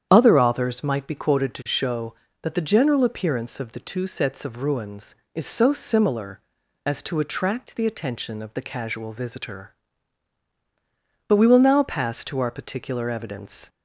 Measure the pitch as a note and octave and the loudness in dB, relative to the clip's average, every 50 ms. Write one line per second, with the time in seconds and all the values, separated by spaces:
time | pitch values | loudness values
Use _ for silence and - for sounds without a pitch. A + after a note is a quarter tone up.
0 | _ _ F3+ G#3+ A#3+ B3 F3 C#3 B2 A#2+ A#2+ - B2 B2+ A#2+ - - C#3+ C#3 C#3 | _ _ 6 8 8 8 6 6 4 2 2 0 -2 -4 -4 -4 -4 -2 -4 -4
1 | C3+ - D3+ - - - C#3+ C#3 C3+ B2+ - - B2 - - - C#3 B2+ A#2+ A#2 | -4 -6 -10 -4 0 0 0 2 0 -4 -6 -10 -6 -4 -4 -2 -2 -2 -2 -4
2 | A#2 A2+ _ _ _ _ _ _ - D#3+ - F3 D#3+ - G3+ A3 C4+ D4+ D4 C#4 | -6 -8 _ _ _ _ _ _ -8 -6 -4 -4 -2 2 2 4 4 4 4 2
3 | B3+ A#3 - - - E3 C3+ A#2 A#2 A#2+ - - C3+ A2+ - - _ - - F3+ | 2 0 0 -2 -2 -2 0 -2 -4 -6 -6 -8 -8 -8 -8 -12 _ -6 -4 -4
4 | F#3 F#3+ - - D#3 C3 - - - B2+ A2 A#2+ C3+ D3 C#3+ B2 G#2+ G#2 G2+ G2+ | -4 -4 -2 -2 -2 -2 -2 -6 -10 -8 -6 -4 -2 -2 -2 -2 -4 -8 -10 -12
5 | - - - _ _ _ _ E3 D3+ - - - A3+ C4+ D4 - - - - A3 | -14 -18 -20 _ _ _ _ -6 -4 -4 2 4 4 4 4 0 -2 0 2 2
6 | G#3+ D#3+ B2 A2+ G2+ G2 F#2+ - _ _ _ _ _ _ _ _ _ C#3+ D3 - | 2 2 0 -2 -6 -8 -12 -16 _ _ _ _ _ _ _ _ _ -4 -4 -2
7 | - - F3 D3+ D3 - - - F#3 F#3+ A3 B3+ _ - - - A3+ A3 A3 - | -4 -4 -2 -2 -2 -2 -2 -2 -2 -2 -2 -4 _ -10 -6 -2 -2 -2 -2 -4
8 | - C3+ A#2+ - - - A2 G#2+ A2 A2 _ C3+ C3 - - B2+ A#2 A2+ - A2+ | -6 -6 -6 -6 -8 -8 -8 -8 -8 -8 _ -10 -8 -6 -8 -6 -6 -6 -6 -8
9 | A2+ A2 A2 A2+ B2+ A#2+ - A#2+ - - G2+ F#2+ F#2+ - _ _ _ _ _ _ | -8 -10 -8 -8 -8 -8 -8 -10 -10 -10 -12 -14 -14 -18 _ _ _ _ _ _
10 | _ _ _ _ _ _ _ _ _ _ _ _ _ _ _ _ _ _ _ _ | _ _ _ _ _ _ _ _ _ _ _ _ _ _ _ _ _ _ _ _
11 | _ _ _ _ _ _ G#3 G3+ A3 A#3 B3 B3 B3+ C4+ C#4 D4 C4+ - - D3+ | _ _ _ _ _ _ 4 6 8 8 8 8 8 6 6 4 2 0 -2 -2
12 | C3 A#2 A#2 - - - C#3+ C3 B2+ A#2+ - - - - - B2+ - - C3 B2 | -2 -2 -4 -4 -8 -4 -2 -2 -2 -2 -4 -6 -12 -8 -8 -8 -6 -4 -4 -2
13 | A#2+ A#2+ A#2 A2+ A2 G#2 G#2 G2 G2+ - - - - - _ _ | -2 -2 -4 -4 -6 -8 -10 -10 -12 -12 -14 -14 -14 -16 _ _